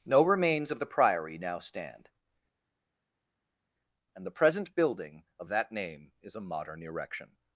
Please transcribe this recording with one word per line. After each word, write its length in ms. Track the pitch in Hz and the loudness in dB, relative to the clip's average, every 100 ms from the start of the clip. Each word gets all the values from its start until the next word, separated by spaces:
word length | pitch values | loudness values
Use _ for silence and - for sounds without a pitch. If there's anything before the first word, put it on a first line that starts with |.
No 200 | - 135 | 6 6
remains 480 | 165 196 170 151 147 | 6 4 4 2 -2
of 80 | 131 | -6
the 80 | - | -4
priory 500 | - 117 87 80 82 | 4 4 4 -4 -8
now 220 | 90 87 | -8 -6
stand, 500 | - 98 78 52 - _ _ _ _ _ _ _ _ _ _ _ _ _ _ _ _ _ _ _ _ 95 | -8 -10 -12 -14 -20 _ _ _ _ _ _ _ _ _ _ _ _ _ _ _ _ _ _ _ _ -14
and 100 | 92 | -12
the 40 | |
present 440 | - 156 180 196 | 4 4 4 -4
building 500 | - 160 95 78 78 _ - | 0 0 0 -10 -16 _ -16
of 120 | 85 | -4
that 240 | 104 113 | -2 -2
name 400 | 110 90 76 76 _ | -6 -6 -10 -20 _
is 140 | 98 110 | -14 -12
a 40 | |
modern 440 | 92 80 76 80 | -8 -8 -8 -12
erection. 520 | 80 82 71 - 52 _ _ | -10 -8 -8 -12 -14 _ _